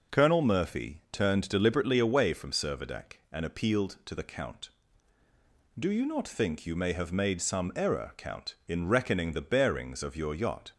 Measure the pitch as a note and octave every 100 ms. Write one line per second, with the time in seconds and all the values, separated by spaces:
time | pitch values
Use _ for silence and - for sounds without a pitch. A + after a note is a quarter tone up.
0 | _ - D3 E3+ C3+ F#2+ E2 C#2 A#1 D#2
1 | _ - G2+ G2 - G2+ A2 C3+ B2+ B2+
2 | A2+ C3+ G2+ D2+ C#2 - D2+ C2+ C2 A#1
3 | - - _ D#2+ D#2+ - A2 G#2 G2 -
4 | - E2 - - C2 - - _ _ _
5 | _ _ _ _ _ _ _ - E3+ G#3
6 | C#4 D#4 - - G2+ D#2 E2+ E2 F2+ E2+
7 | E2+ F#2 G2+ F2+ - F#2+ F2+ - F#3+ D#2+
8 | A1 - - - - - - F2 E2+ B2
9 | - G2 E2 D#2 D2 B2+ C3 C#2 B1+ B1+
10 | C#2+ D#2+ D2+ D2+ G#2+ A#1+ -